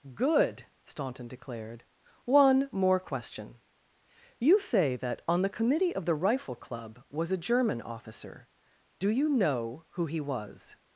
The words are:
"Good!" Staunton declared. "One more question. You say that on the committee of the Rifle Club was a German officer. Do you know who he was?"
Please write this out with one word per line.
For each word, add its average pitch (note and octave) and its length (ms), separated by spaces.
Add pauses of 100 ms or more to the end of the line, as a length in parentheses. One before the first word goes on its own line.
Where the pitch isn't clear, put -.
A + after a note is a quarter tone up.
(140)
"Good!" G#3 500 (180)
Staunton B2 440
declared. A#2+ 560 (420)
"One C4+ 460
more F#3 280
question. A#2 600 (760)
You E4 200
say D#3+ 360
that B2 320
on F3 160
the G3 120
committee D4+ 400
of D#3+ 120
the E3 80
Rifle F3+ 400
Club A#2 560
was D#3+ 200
a F#3+ 60
German G3+ 460
officer. - 680 (480)
Do G3 120
you C4+ 200
know D3 640
who E3+ 160
he D#3 120
was?" G#2+ 560 (200)